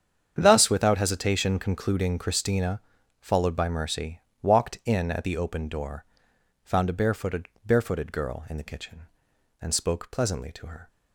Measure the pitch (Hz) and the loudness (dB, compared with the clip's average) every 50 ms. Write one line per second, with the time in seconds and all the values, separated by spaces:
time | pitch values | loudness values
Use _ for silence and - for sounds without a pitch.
0 | _ _ _ _ _ _ _ - - 196 220 214 - - 104 95 - 107 104 95 | _ _ _ _ _ _ _ 6 8 8 8 8 6 4 4 4 4 4 4 4
1 | 104 90 95 - - 101 98 - - 95 95 90 - 104 90 - - - 98 92 | 2 0 0 0 0 0 0 2 2 0 0 0 0 -2 -4 -2 -2 -2 0 0
2 | 92 90 90 85 - - - - - 101 98 95 90 90 95 101 _ _ _ _ | 0 0 -2 -2 -4 -2 -4 -2 -2 -2 -2 0 0 -2 -2 -6 _ _ _ _
3 | _ _ _ _ _ - 104 92 90 90 82 85 85 85 85 80 78 76 - 82 | _ _ _ _ _ 0 2 2 2 2 0 0 -2 -2 -2 -4 -4 -4 -6 -6
4 | 80 80 82 - _ _ _ _ - 95 107 113 120 - - - _ 120 113 95 | -8 -10 -12 -16 _ _ _ _ 2 4 4 4 4 0 -12 -8 _ 0 0 0
5 | 85 87 82 85 - 95 87 85 87 82 - 82 78 78 78 76 71 73 73 73 | 0 -2 -4 -2 -2 -2 -2 -2 -4 -4 -4 -6 -6 -6 -6 -8 -8 -8 -10 -14
6 | _ _ _ _ _ _ _ _ _ _ _ _ _ - - 92 92 92 87 92 | _ _ _ _ _ _ _ _ _ _ _ _ _ 0 0 0 2 0 0 0
7 | 107 110 107 - - 95 92 87 85 - _ _ _ 104 117 120 - - 92 78 | 0 0 0 0 -4 -6 -6 -6 -8 -12 _ _ _ 2 2 2 2 0 -4 -4
8 | 76 - - 80 73 64 62 - 76 - 80 76 73 - - - - - - 80 | -4 -6 -6 -6 -6 -6 -6 -10 -10 -8 -10 -10 -8 -10 -12 -14 -14 -16 -16 -20
9 | 80 - _ _ _ _ _ _ _ _ _ _ - 82 - - - 85 85 85 | -20 -20 _ _ _ _ _ _ _ _ _ _ -6 -4 -4 -2 0 -2 -2 -2
10 | - _ - - 127 104 90 64 65 73 - - - 82 82 80 - _ _ _ | -6 _ -4 -2 -2 -2 -2 -6 -8 -12 -14 -14 -14 -14 -14 -16 -18 _ _ _
11 | _ _ | _ _